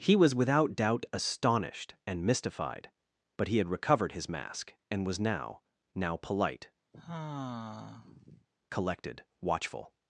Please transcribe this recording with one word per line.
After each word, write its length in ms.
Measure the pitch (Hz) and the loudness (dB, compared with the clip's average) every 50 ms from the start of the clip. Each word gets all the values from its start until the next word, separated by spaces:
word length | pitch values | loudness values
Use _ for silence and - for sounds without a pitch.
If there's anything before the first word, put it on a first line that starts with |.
He 140 | - - 202 | 6 6 8
was 180 | 202 175 147 131 | 8 8 6 6
without 420 | 123 123 123 139 151 156 139 95 | 4 4 4 4 4 4 2 2
doubt 300 | - 113 107 117 120 - - - | 0 2 2 2 0 -2 -6 -6
astonished 800 | 117 - - - - - 123 117 113 87 - - - - - - _ _ | -4 -4 -4 -4 2 2 4 4 4 0 -2 -8 -12 -14 -16 -16 _ _
and 180 | - 95 85 85 | -6 -4 0 2
mystified, 640 | 104 127 - - 95 - - 80 64 - - - - _ _ _ _ _ _ _ _ _ | 2 2 2 0 -6 -4 -4 -6 -6 -6 -10 -14 -18 _ _ _ _ _ _ _ _ _
but 120 | - 101 | -4 -2
he 100 | 95 107 | 2 2
had 100 | 110 95 | 2 2
recovered 460 | 87 90 - - - 151 117 101 87 - | 2 -2 -4 4 4 4 4 4 -4 -4
his 160 | 87 80 - | -8 -6 -6
mask, 420 | 82 73 57 - - - - - _ _ _ _ | -6 -6 -6 -8 -10 -12 -12 -14 _ _ _ _
and 160 | 107 98 95 | -4 -2 -2
was 140 | 95 92 87 | -2 -2 0
now 400 | 104 113 104 - - 55 - - _ _ _ _ _ _ _ | 0 -2 0 -2 -4 -8 -10 -14 _ _ _ _ _ _ _
now 220 | 95 92 85 85 | -4 -2 -2 -2
polite, 540 | 80 - - 104 98 98 78 65 - - - _ _ _ _ - - - 170 170 165 156 151 147 139 135 127 120 117 113 110 107 110 110 107 110 113 - - - - - - - - _ _ _ _ _ _ | -4 -4 -4 0 0 2 0 0 -6 -14 -20 _ _ _ _ -20 -20 -14 -12 -10 -10 -8 -8 -8 -8 -8 -8 -8 -10 -10 -10 -12 -12 -14 -14 -16 -18 -20 -20 -20 -20 -20 -20 -20 -20 _ _ _ _ _ _
collected, 540 | - 113 92 92 85 - - 71 - - - _ _ _ | -4 -2 0 0 -2 -4 -6 -12 -12 -12 -18 _ _ _
watchful. 500 | - 87 82 80 - - - 53 57 - _ _ _ | -2 0 0 0 -2 -6 -8 -12 -14 -14 _ _ _